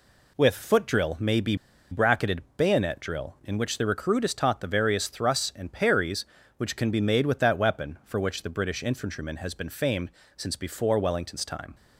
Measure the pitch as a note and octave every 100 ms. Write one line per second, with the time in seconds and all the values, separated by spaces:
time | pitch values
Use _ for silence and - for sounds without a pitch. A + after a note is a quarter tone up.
0 | _ _ _ - C3+ - - A3 - A2
1 | D#2+ D#2+ G#2+ A2+ G#2 G2+ _ _ _ F2+
2 | A2 A#2+ G2+ E2+ - - F3 F#3 F2 -
3 | - D#2+ B1+ - - G#2 A2+ - G#2+ G#2
4 | - A#3 A#3 - C3 A2+ F2+ G2+ A2 G2+
5 | - - A#2 C3+ - - F2+ - G#3+ D3
6 | E2+ G2 - - _ _ A#2 - A2+ G#2+
7 | G#2 A2 C#3+ B2 A#2+ F#2 A2 - D2 D#2+
8 | _ G#2 F#2+ - F2 E2+ F#2 F2 A2+ B2+
9 | G2+ - D#2 D#2+ F#2 - E2+ - C#3+ G2+
10 | F2+ _ - - G2 - F#2 - A2+ A2
11 | F#2 F2 E2+ - - - - - _